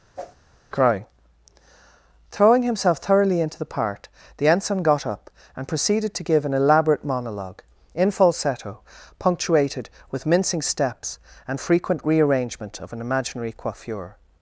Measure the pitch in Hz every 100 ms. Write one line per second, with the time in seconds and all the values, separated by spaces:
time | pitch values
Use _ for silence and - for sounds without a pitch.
0 | _ - - _ _ _ _ - 127 101
1 | 104 _ _ _ _ _ _ _ _ _
2 | _ _ _ - 208 247 240 226 185 160
3 | - 196 202 180 160 - 156 - 110 101
4 | - _ - - 147 190 - 190 160 147
5 | 127 101 - _ - - 131 156 - 214
6 | 208 - 170 156 143 135 139 156 156 147
7 | 151 127 120 104 95 92 _ _ _ -
8 | 190 - 185 160 147 123 104 - _ -
9 | - _ 180 175 - 160 143 - 120 -
10 | - 135 151 175 190 170 - - 135 -
11 | - - - - - 135 - 170 170 175
12 | 151 160 147 135 120 - 104 - - 117
13 | 117 131 127 123 117 - 120 104 - 107
14 | 90 - _ _